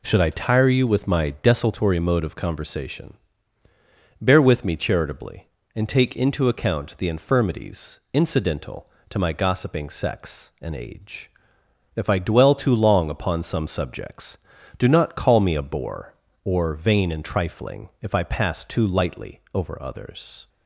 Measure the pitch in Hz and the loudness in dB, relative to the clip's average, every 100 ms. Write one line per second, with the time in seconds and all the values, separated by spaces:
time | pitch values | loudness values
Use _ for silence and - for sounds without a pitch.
0 | - 104 82 - - 123 131 131 127 101 | 2 2 2 0 2 4 4 4 2 2
1 | - 87 76 71 - 104 117 - 104 87 | 2 0 0 2 2 4 0 0 2 2
2 | 85 87 78 - 87 78 76 78 65 - | 2 0 -2 -4 -6 -4 -6 -8 -8 -12
3 | - - _ _ _ _ _ _ _ _ | -16 -20 _ _ _ _ _ _ _ _
4 | _ _ 110 151 127 120 98 80 - 90 | _ _ 6 8 8 4 2 -2 0 0
5 | 76 67 50 50 _ _ _ 113 110 135 | 0 -6 -12 -16 _ _ _ -8 -2 2
6 | 127 - 131 - 127 - 107 76 73 - | 0 0 -2 2 -2 0 -2 -2 -6 -6
7 | 87 80 - 127 101 - 50 - - - | -4 -4 0 0 2 -2 -10 -12 -14 -14
8 | _ 139 170 135 90 73 - - _ _ | _ 0 2 2 0 -4 -8 -14 _ _
9 | _ 104 87 80 95 92 - 80 71 - | _ -2 -2 0 -2 -2 -6 -8 -8 -6
10 | 90 - - - - _ 78 71 58 - | -6 -6 -12 -12 -14 _ -8 -8 -10 -14
11 | - - - _ _ _ _ _ _ - | -18 -18 -18 _ _ _ _ _ _ -6
12 | 107 98 92 113 139 143 139 117 107 101 | 0 0 2 6 6 4 2 4 4 4
13 | 78 76 - 85 82 82 78 - 67 - | 2 -4 -4 -2 -2 -4 -4 -4 -6 -8
14 | - - - - _ _ - - 123 160 | -12 -10 -12 -12 _ _ -20 0 4 4
15 | 160 - - 117 95 76 69 76 57 50 | 2 0 4 4 4 0 -2 -6 -6 -10
16 | - _ _ _ 104 90 82 78 85 104 | -14 _ _ _ -2 0 0 -2 2 2
17 | 92 78 - - 85 - 52 50 53 _ | 2 -2 -4 -4 -4 -6 -12 -12 -16 _
18 | 98 90 85 - 95 78 - - 107 92 | -4 -4 -2 -2 -2 -2 -4 0 0 2
19 | 90 - - - _ 98 85 - 65 - | -2 -4 -16 -16 _ -6 -4 -8 -10 -10
20 | - - - - - _ | -14 -16 -18 -18 -20 _